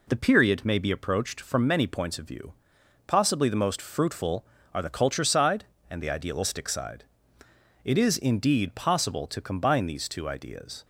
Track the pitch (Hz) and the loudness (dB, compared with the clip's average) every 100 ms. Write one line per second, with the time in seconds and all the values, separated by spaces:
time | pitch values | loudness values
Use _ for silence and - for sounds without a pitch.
0 | - - - 247 113 95 107 104 98 90 | -2 0 6 6 6 4 2 2 2 -2
1 | - 95 123 - - 127 123 175 104 - | 0 -2 -2 -10 -2 0 2 2 0 -2
2 | 87 - 78 62 - - _ _ _ _ | -4 -6 -10 -12 -14 -18 _ _ _ _
3 | - 185 202 165 135 104 101 - - - | 0 2 2 2 2 2 0 -2 -6 -2
4 | 160 - 87 82 _ _ _ 92 85 - | -2 0 -2 -2 _ _ _ -6 -6 0
5 | 131 - 151 156 143 214 - _ _ 87 | 0 2 0 2 2 0 -8 _ _ -8
6 | 76 76 85 73 95 85 - - 58 60 | -4 -4 -4 -2 -4 -4 -6 -6 -6 -12
7 | - _ _ _ - _ _ _ - 143 | -20 _ _ _ -20 _ _ _ 0 2
8 | 240 170 131 110 139 135 98 - - 175 | 4 2 0 2 2 2 0 -2 -2 0
9 | - 80 73 - - 95 123 147 87 71 | 0 -4 -6 -8 -6 -2 2 2 0 -6
10 | - - 76 69 62 50 50 - | -8 -6 -6 -8 -10 -14 -14 -16